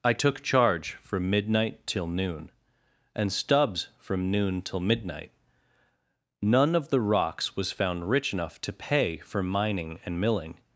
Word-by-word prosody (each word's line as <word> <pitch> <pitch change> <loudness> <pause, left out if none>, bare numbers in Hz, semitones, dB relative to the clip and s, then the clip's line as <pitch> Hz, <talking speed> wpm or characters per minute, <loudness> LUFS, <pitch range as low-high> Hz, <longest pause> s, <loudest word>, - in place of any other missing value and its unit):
I 120 -1 +5
took 135 +4 +1
charge 115 - +3
from 95 -1 -3
midnight 110 +2 +1
till 90 -5 -2
noon 85 -3 -4 0.6
and 100 -2 -1
Stubbs 140 - +2
from 95 -1 -3
noon 100 -2 0
till 95 0 -5
midnight. 100 0 -1 1.1
None 130 +10 +5
of 160 -5 +1
the 135 -3 +3
rocks 105 -1 0
was 95 -1 -1
found 90 -2 -2
rich 140 +3 +2
enough 85 -4 -5
to - - -5
pay 80 - 0
for 100 +6 -4
mining 95 -4 -2
and 85 0 -4
milling. 100 -7 -1
100 Hz, 150 wpm, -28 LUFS, 90-115 Hz, 1.1 s, I